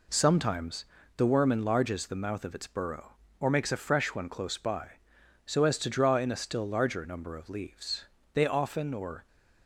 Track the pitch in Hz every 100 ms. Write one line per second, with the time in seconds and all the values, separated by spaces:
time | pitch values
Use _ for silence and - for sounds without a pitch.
0 | - - 151 170 120 87 82 - - -
1 | - - 120 135 139 113 107 117 123 95
2 | - 95 101 107 92 - - - 90 78
3 | - - - _ 135 143 - 127 - 147
4 | - 107 87 - 92 - 113 95 - -
5 | _ _ - _ - 143 151 139 123 131
6 | 135 127 123 110 - 120 104 107 127 98
7 | 80 87 82 80 78 101 90 - - -
8 | - _ _ - 147 143 143 156 147 117
9 | 90 - - _ _ _